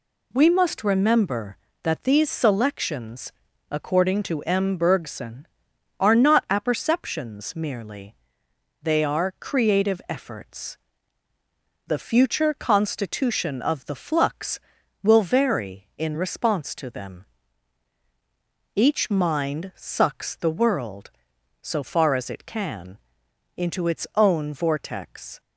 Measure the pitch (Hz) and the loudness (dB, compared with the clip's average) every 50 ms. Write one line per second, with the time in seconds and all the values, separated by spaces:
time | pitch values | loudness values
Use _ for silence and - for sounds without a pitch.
0 | _ _ _ _ _ _ - 247 302 339 349 370 370 - - - - 208 196 190 | _ _ _ _ _ _ 2 4 4 6 6 4 2 2 0 -2 0 0 2 2
1 | 196 214 233 233 208 143 131 117 107 101 101 _ _ _ _ _ - 160 160 - | 4 4 4 2 2 0 -2 -4 -4 -8 -12 _ _ _ _ _ -2 -2 -2 0
2 | _ 254 277 302 311 - - - - 220 196 196 233 285 - - - - 160 127 | _ 2 4 4 2 0 -2 2 4 4 4 4 0 -2 -2 -4 -6 -6 -6 -6
3 | 113 110 117 123 - - _ _ _ _ _ _ _ _ - 151 - - 185 185 | -6 -10 -12 -12 -14 -16 _ _ _ _ _ _ _ _ -6 -6 -4 2 2 4
4 | 180 180 190 208 202 - 170 147 - - 180 190 190 190 196 165 170 175 190 185 | 4 4 2 -2 -2 -2 -4 -4 -2 -2 0 0 0 0 0 2 2 2 2 2
5 | 160 143 - - 123 117 113 131 160 _ _ _ _ _ _ _ _ _ _ _ | 0 -8 -10 -10 -10 -10 -10 -14 -16 _ _ _ _ _ _ _ _ _ _ _
6 | 190 208 226 233 254 302 311 - _ - 202 208 _ 247 240 - - - 320 - | 2 4 6 6 6 6 4 4 _ 0 -2 -2 _ -2 -2 -2 0 0 0 0
7 | - - - 160 127 113 107 101 - - - 160 160 151 131 120 113 107 104 101 | -2 -8 -8 -8 -8 -8 -10 -10 -12 -10 -6 -6 -6 -4 -6 -8 -10 -10 -12 -12
8 | 98 101 _ _ _ _ _ _ _ _ _ _ _ _ _ _ - 160 156 156 | -12 -14 _ _ _ _ _ _ _ _ _ _ _ _ _ _ -2 0 2 2
9 | 156 143 147 156 180 190 - _ - - - 262 233 214 202 196 196 202 190 175 | 2 2 0 0 -2 -2 -4 _ -10 -2 0 2 2 4 4 2 2 0 -2 -4
10 | - - 165 127 - - 113 104 - _ - - - - - _ _ _ _ _ | -6 -10 -10 -10 -8 -12 -12 -12 -14 _ -16 -14 -14 -14 -16 _ _ _ _ _
11 | _ _ _ _ _ _ _ _ _ _ _ _ _ _ _ _ _ _ 165 139 | _ _ _ _ _ _ _ _ _ _ _ _ _ _ _ _ _ _ -4 -4
12 | - - 233 240 262 - - - 311 302 294 _ - - 220 202 214 - - - | -2 2 4 4 4 4 2 0 0 0 0 _ 0 2 2 2 2 0 -2 -6
13 | 208 - - - 269 247 220 - - 156 135 127 - - 160 139 - - 143 - | -6 -6 -4 -2 -2 -2 -2 -2 -4 -4 -4 -2 -2 -2 -2 -4 -4 -10 -10 -10
14 | - - 311 330 185 123 - _ - - - - _ _ _ _ _ _ _ _ | -6 -2 2 2 2 2 0 _ -10 -10 -10 -10 _ _ _ _ _ _ _ _
15 | - 202 220 226 202 165 247 262 277 269 214 131 101 95 92 98 _ _ _ - | 4 6 6 6 6 4 2 2 2 2 0 -2 -2 -6 -10 -14 _ _ _ -6
16 | 160 160 151 156 185 - - - - 226 208 175 139 - - - - 123 - 104 | -4 -4 -2 -2 -4 -6 -4 -2 0 0 0 0 -4 -8 -12 -10 -10 -10 -8 -10
17 | 98 95 92 87 87 _ _ _ _ _ _ _ _ _ _ _ _ _ _ _ | -10 -10 -12 -16 -18 _ _ _ _ _ _ _ _ _ _ _ _ _ _ _
18 | _ _ _ _ _ _ _ _ _ _ _ _ _ _ _ 202 233 285 294 - | _ _ _ _ _ _ _ _ _ _ _ _ _ _ _ 2 2 2 2 0
19 | - - 202 190 185 165 156 147 139 139 143 151 175 190 _ - - - - - | -4 -2 0 0 2 2 0 0 -2 -2 -4 -6 -6 -10 _ -14 -14 -12 2 2
20 | 180 151 - _ - - - _ - 165 160 175 233 233 196 143 123 107 92 101 | 2 2 2 _ -12 -12 -10 _ -2 -2 0 2 0 2 2 0 -4 -6 -8 -12
21 | - - _ _ _ _ _ _ _ _ _ _ - - - 151 139 - - 170 | -14 -18 _ _ _ _ _ _ _ _ _ _ -12 -4 -4 -4 -4 0 2 2
22 | 160 151 135 127 127 - 123 - - - - 220 202 160 117 92 87 92 95 - | 4 4 2 0 -2 -6 -10 -10 -12 -8 -6 -6 -4 -4 -6 -8 -8 -12 -16 -18
23 | _ _ _ _ _ _ _ _ _ _ _ - 175 175 - 185 170 170 165 - | _ _ _ _ _ _ _ _ _ _ _ -4 -4 -4 -2 -2 -2 -2 -2 -2
24 | - - _ 214 214 196 175 156 147 147 147 - 170 165 156 151 - - 127 98 | -6 -4 _ 4 4 4 4 2 -2 -4 -4 -2 0 0 0 -2 -4 -8 -8 -8
25 | - _ _ - - - - - _ _ _ | -8 _ _ -18 -18 -18 -18 -20 _ _ _